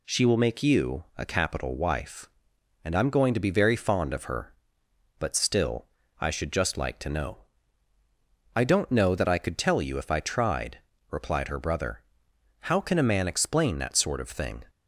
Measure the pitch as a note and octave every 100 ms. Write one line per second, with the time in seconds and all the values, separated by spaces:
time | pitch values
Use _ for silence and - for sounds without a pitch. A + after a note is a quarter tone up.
0 | - - B2 A#2 A#2+ - D3 A#2+ B1+ C2+
1 | - - B1 - D#2+ - C2 B1+ E2+ C2+
2 | - - - _ _ _ _ _ E2 F2
3 | C3+ C#3 C3 A2+ G#2 F2 G#2 A#2 - G2
4 | D2 C#2 - A#1+ - _ _ _ _ _
5 | _ _ D2+ - - G#2 C#2 A1+ - _
6 | _ _ D#2+ - D2 F#2+ F#2 - B1+ -
7 | D2 D2+ C#2+ - _ _ _ _ _ _
8 | _ _ _ _ _ A2+ B2 F#3+ - A#2+
9 | F#2 F#2 F#2+ F2 - F2 - D#3 C#2 C2+
10 | - D#2 - - A2+ C2+ A#1 - _ _
11 | _ D#2 - C#2+ C2+ C#2+ D2+ E2 B1 -
12 | _ _ _ _ _ _ - F#3 - F3
13 | B2+ G2+ F2+ - - D3+ D3+ D2 B1+ -
14 | D#2+ C#2 B1 - C2 A1 - _